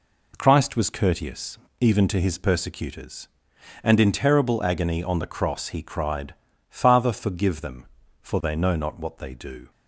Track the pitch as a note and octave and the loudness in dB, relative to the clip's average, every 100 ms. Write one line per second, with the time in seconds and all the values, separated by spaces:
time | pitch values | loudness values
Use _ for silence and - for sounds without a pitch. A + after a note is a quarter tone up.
0 | _ _ _ - C3+ C#3 - - G#2 - | _ _ _ 0 4 4 4 -2 -2 0
1 | G2 E2+ C#2+ B1+ - - _ _ A#2+ G2+ | 0 2 -4 -10 -14 -16 _ _ 2 4
2 | G2 G2 F2+ E2 G2+ F2+ - - C#2+ - | 4 2 0 0 0 0 -2 -8 -10 -10
3 | - - - _ _ _ - - - A2 | -16 -18 -20 _ _ _ -20 -4 2 6
4 | G#2 - C#3+ D3 B2 A#2 F2+ F2 E2+ E2 | 4 4 4 4 2 0 0 0 0 -2
5 | F2+ F2 - - E2 C#2+ - E2 - - | -2 -2 -4 -4 -4 -4 -8 -10 -8 -6
6 | D2+ D2 C#2 - _ _ _ - C3 B2 | -4 -6 -8 -16 _ _ _ 0 4 4
7 | A#2+ - G#2 F2+ G2 D#2 D2 B1+ - - | 2 -4 -6 -2 -2 -2 -8 -12 -20 -20
8 | _ _ - F#2+ D#2 D#2 F2+ E2+ D2+ - | _ _ -6 -4 -2 0 0 0 -4 -6
9 | D#2 - C#2 C2 C2+ B1+ B1 _ | -10 -10 -14 -12 -14 -14 -18 _